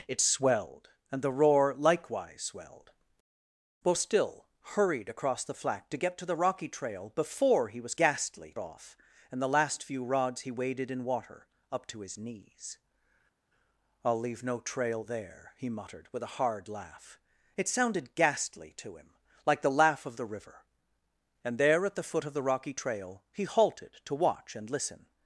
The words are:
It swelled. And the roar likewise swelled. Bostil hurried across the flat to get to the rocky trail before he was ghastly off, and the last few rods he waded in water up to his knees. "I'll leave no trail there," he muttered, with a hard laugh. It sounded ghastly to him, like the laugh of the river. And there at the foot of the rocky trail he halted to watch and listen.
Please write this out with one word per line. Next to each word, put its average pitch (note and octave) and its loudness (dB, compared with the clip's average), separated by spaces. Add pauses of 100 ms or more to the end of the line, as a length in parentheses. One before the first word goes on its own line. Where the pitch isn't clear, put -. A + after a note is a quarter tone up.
It - -2
swelled. G2+ 2 (240)
And C3+ -4
the C3+ 0
roar C#3 6
likewise A#2+ 0
swelled. D#2+ -12 (920)
Bostil E3+ 2 (140)
hurried D#3 0
across B2+ -2
the C3+ -8
flat A2 -4
to D3+ -4
get F3+ -2
to F3+ -12
the E3+ -2
rocky F3+ 0
trail G#2 -8
before E3 4
he A#2 -8
was A#2 -8
ghastly D#3+ 0
off, - -12 (340)
and B2+ -4
the C3+ 0
last D3 2
few C3+ -6
rods B2+ 0
he C3 -8
waded B2+ -2
in B2+ -6
water A#2+ -6 (240)
up B2+ -6
to A2 -12
his F#2+ -12
knees. G#2+ -12 (1200)
"I'll A#2 2
leave A#2+ -4
no B2 -2
trail A2+ -2
there," G#2 -8
he B2+ -6
muttered, G2 -10
with A#2 -6
a G#2+ -10
hard A2 0
laugh. G2+ -14 (380)
It F#3+ -2
sounded G#3+ 0
ghastly B2+ 0
to F#2 -12
him, D2+ -20 (320)
like D3 4
the C#3+ 4
laugh D3+ 4
of A#2+ -10
the B2+ -6
river. - -12 (800)
And A#2+ -2
there D#3 6
at G3 -2
the F3 -4
foot D#3 -2
of D3 -8
the C#3+ -2
rocky C3 0
trail G2 -6 (100)
he G3+ -2
halted - 2
to C#3+ -4
watch C#3+ 0
and G#2+ -10
listen. - -6 (180)